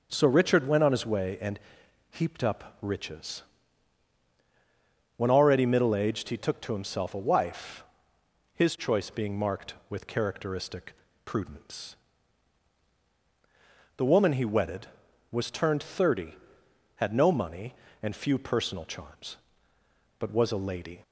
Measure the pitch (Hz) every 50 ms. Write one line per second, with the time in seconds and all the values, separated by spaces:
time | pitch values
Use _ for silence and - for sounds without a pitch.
0 | _ _ - - 156 139 120 165 180 - - 165 131 139 151 151 156 143 131 113
1 | - 113 110 98 95 92 101 - 101 104 104 - - - - - - _ _ _
2 | _ _ - - 165 165 - - 131 110 98 - - - - - - 101 98 95
3 | - - 80 78 - - - - - _ _ _ _ _ _ _ _ _ _ _
4 | _ _ _ _ _ _ _ _ _ _ _ _ _ _ _ _ _ _ _ _
5 | _ _ _ - 117 120 127 139 147 147 139 131 127 120 127 123 123 117 107 101
6 | 104 107 110 - - - 123 113 - - 147 - - - 113 98 92 - - 107
7 | 92 - - 98 98 131 180 147 92 87 82 - - - - - - _ _ _
8 | _ _ _ _ _ _ _ _ _ _ _ - 170 165 - - - - 117 101
9 | - - - - 107 101 101 101 107 101 98 - - - - - _ _ 104 98
10 | - - - 123 110 101 - - - 98 95 92 - - - 92 - - - _
11 | _ _ _ _ _ - - 110 90 - 73 - - - - - - - - _
12 | _ _ _ _ _ _ _ _ _ _ _ _ _ _ _ _ _ _ _ _
13 | _ _ _ _ _ _ _ _ _ _ _ _ _ _ - _ _ _ _ -
14 | 131 127 160 202 202 170 139 127 127 107 104 110 90 78 87 95 - - - -
15 | _ _ _ _ _ _ - 120 113 - - - 165 160 151 143 - - - -
16 | 185 170 123 95 85 78 - - - - - _ _ _ _ _ _ _ _ -
17 | 113 101 107 123 151 180 175 120 95 85 82 90 104 123 - - - - - _
18 | - 107 101 - - 143 139 131 135 - 127 117 - - - 90 80 - - -
19 | 82 73 - _ - - - - _ _ _ _ _ _ _ _ _ _ _ _
20 | _ _ _ _ 117 101 104 113 117 110 117 98 98 98 92 87 85 85 87 90
21 | - _